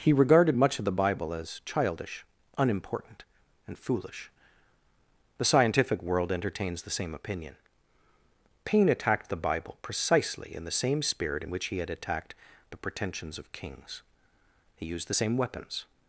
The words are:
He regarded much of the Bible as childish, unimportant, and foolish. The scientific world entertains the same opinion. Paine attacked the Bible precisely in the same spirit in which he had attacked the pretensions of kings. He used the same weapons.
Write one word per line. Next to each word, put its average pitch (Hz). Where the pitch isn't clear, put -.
He 156
regarded 143
much 135
of 104
the 95
Bible 95
as 82
childish, 87
unimportant, 110
and 87
foolish. -
The 123
scientific 117
world 90
entertains 90
the 101
same 85
opinion. 80
Paine 208
attacked 110
the 98
Bible 80
precisely -
in 80
the 82
same 143
spirit 73
in -
which 90
he 95
had 85
attacked 82
the -
pretensions 87
of -
kings. -
He -
used 85
the -
same 113
weapons. -